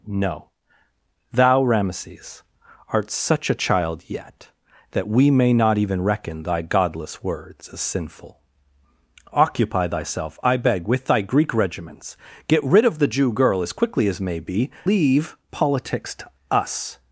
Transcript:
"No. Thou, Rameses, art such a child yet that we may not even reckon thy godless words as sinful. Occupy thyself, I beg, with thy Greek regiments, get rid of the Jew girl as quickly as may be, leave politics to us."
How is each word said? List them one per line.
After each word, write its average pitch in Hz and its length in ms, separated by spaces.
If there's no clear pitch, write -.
"No. 98 440
Thou, 127 320
Rameses, 98 800
art 107 220
such - 380
a 147 60
child 82 520
yet - 420
that 95 160
we 127 240
may 127 220
not 110 240
even 98 240
reckon 90 420
thy 85 180
godless 85 640
words 85 460
as - 120
sinful. - 580
Occupy 104 540
thyself, 82 560
I 127 140
beg, 107 300
with 123 180
thy 123 160
Greek 139 320
regiments, 90 640
get 151 160
rid 160 200
of 180 160
the 147 80
Jew 127 240
girl 107 300
as 87 100
quickly 127 360
as 92 120
may 90 200
be, 95 300
leave 160 520
politics - 640
to - 140
us." - 480